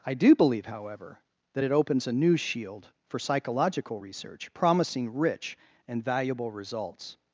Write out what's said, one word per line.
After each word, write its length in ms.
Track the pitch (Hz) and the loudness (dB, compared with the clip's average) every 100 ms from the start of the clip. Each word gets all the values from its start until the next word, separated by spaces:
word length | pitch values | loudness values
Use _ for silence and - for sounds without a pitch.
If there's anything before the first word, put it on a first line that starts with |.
I 80 | - | -6
do 220 | 131 208 | 4 6
believe, 300 | 311 156 113 | 8 6 2
however, 540 | 107 107 104 104 90 - _ _ _ | -4 -10 -12 -12 -16 -20 _ _ _
that 100 | 135 | -4
it 100 | 135 | 2
opens 360 | 143 147 135 127 | 2 4 0 0
a 60 | |
new 240 | 120 165 170 | 2 4 2
shield 500 | - 120 101 104 - _ _ | 0 -6 -8 -12 -18 _ _
for 100 | 127 | -8
psychological 840 | - 139 131 120 175 170 - 107 | -2 -2 -2 0 0 0 -6 -10
research, 560 | 98 - - - - | -10 -14 -16 -16 -16
promising 600 | - 175 175 160 131 120 | 0 2 4 2 -2 -4
rich 440 | 127 160 104 - - _ _ - | 0 0 0 -10 -14 _ _ -8
and 160 | 117 | -4
valuable 480 | 117 127 131 123 117 | -2 -2 -2 -4 -6
results. 680 | 104 98 117 95 - - - _ | -8 -8 -6 -6 -10 -18 -18 _